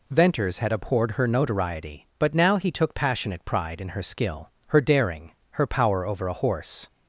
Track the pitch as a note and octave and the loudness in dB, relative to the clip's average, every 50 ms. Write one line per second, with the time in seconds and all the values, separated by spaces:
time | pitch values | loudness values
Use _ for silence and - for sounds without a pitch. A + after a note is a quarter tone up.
0 | _ _ C3+ D3 F3 F#3 E3+ - G#2 F#2 F2 - A#2 G#2+ A2 G#2 - - C3 A2+ | _ _ 4 4 4 4 4 2 0 -2 0 -2 0 0 0 -2 -2 0 0 2
1 | A2+ A2+ G#2 - B2+ A#2 A2+ B2+ D3 B2 G#2+ G2+ F2+ F2 E2+ D#2+ D#2 D2+ D2 D2+ | 2 0 0 0 0 2 2 2 2 0 0 -2 -2 -2 -4 -8 -10 -12 -14 -14
2 | _ _ _ _ D3+ D3+ D3 E3 E3+ F#3 G#3 F#3+ - F#3 - - D#3+ - - - | _ _ _ _ -2 0 2 4 4 4 4 2 0 -2 0 0 -2 -2 0 -2
3 | C#3+ C3+ B2 - - A2 F2+ E2 _ - - G2 E2 D#2+ E2 - F#2+ F2+ - G2+ | -2 -2 -2 -2 -4 -4 -6 -6 _ -2 -2 -2 -2 -4 -8 -8 -10 -6 -6 -4
4 | F2+ - - - B2+ F#2+ D2+ D2 - _ _ _ _ - - D3 B2 D3+ D3 C#3 | -4 -4 -2 -2 -2 -2 -2 -6 -12 _ _ _ _ 2 2 4 4 6 4 4
5 | A#2+ F#2 E2 D#2 D#2 D#2+ _ _ _ _ - - D3 - - C#3 B2 G#2+ G2 F#2 | 4 0 -2 -6 -12 -18 _ _ _ _ -2 -2 -2 -2 0 2 2 2 2 0
6 | F2+ G2 G#2 F2+ F#2+ F2+ F2+ - - B2 F#2+ D#2 - - - - - - _ _ | 0 -2 -4 -4 -4 -4 -4 -2 0 -2 -2 -2 -6 -8 -8 -8 -10 -12 _ _
7 | _ | _